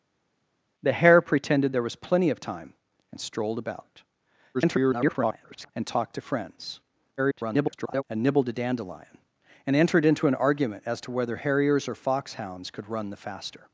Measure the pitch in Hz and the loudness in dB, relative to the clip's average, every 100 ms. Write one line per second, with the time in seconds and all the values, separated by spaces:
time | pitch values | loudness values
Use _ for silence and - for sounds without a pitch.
0 | _ _ _ _ _ _ _ _ 143 120 | _ _ _ _ _ _ _ _ -2 4
1 | 170 170 - 143 - 143 135 127 117 - | 8 8 6 -2 2 2 2 0 -4 -8
2 | - 180 175 117 - 90 71 - _ _ | -2 2 2 0 -6 -10 -12 -20 _ _
3 | _ - - - 107 113 110 95 _ - | _ -14 -10 -6 -4 -4 -6 -10 _ -20
4 | _ _ _ _ _ - 175 131 131 120 | _ _ _ _ _ 0 2 4 2 4
5 | 139 - 113 - - - - - 110 120 | 0 2 -2 -2 -16 -20 -12 -8 -2 -2
6 | 113 - - 127 90 _ - - _ _ | -2 -8 -4 -4 -4 _ -16 -16 _ _
7 | _ - 135 - 113 110 143 - - 110 | _ -2 -2 0 -2 0 -2 -6 -6 -6
8 | - 110 127 143 123 117 123 123 95 78 | -4 0 2 2 0 -4 -4 -4 -6 -12
9 | - - _ _ _ - - 139 165 180 | -18 -20 _ _ _ -10 0 4 6 6
10 | 151 151 151 131 131 143 127 98 - 120 | 4 4 2 2 2 2 -2 -4 -6 -6
11 | - 123 120 110 147 139 143 143 127 110 | -4 -4 -4 -4 0 0 2 0 -2 -6
12 | - 135 - - 101 92 90 - 104 113 | -4 -4 -6 -10 -10 -10 -12 -12 -8 -8
13 | 101 101 - 95 - - _ | -8 -10 -12 -10 -12 -16 _